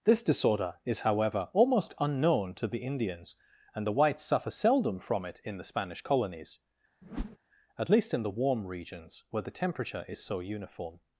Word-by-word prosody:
This 225 +2 +6
disorder 100 - +3
is, 120 -3 0
however, 105 -3 +1
almost 230 -2 +4
unknown 145 - +2
to 115 - -3
the 120 +3 -5
Indians; 115 -10 -4 0.4
and 110 -1 -4
the 105 - +1
whites 150 +4 +4
suffer - - +2
seldom 225 - +3
from 95 +1 -2
it 90 - -11
in 105 -2 -7
the 90 - -10
Spanish - - -5
colonies, 95 - -1 1.2
at - - -2
least 215 +1 +5
in - - +1
the 105 -2 -2
warm 120 -1 0
regions, 85 -2 -9
where - - -2
the - - -9
temperature 170 - -4
is - - -4
so - - -1
uniform. 90 -3 -9
110 Hz, 170 wpm, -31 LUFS, 95-145 Hz, 1.2 s, This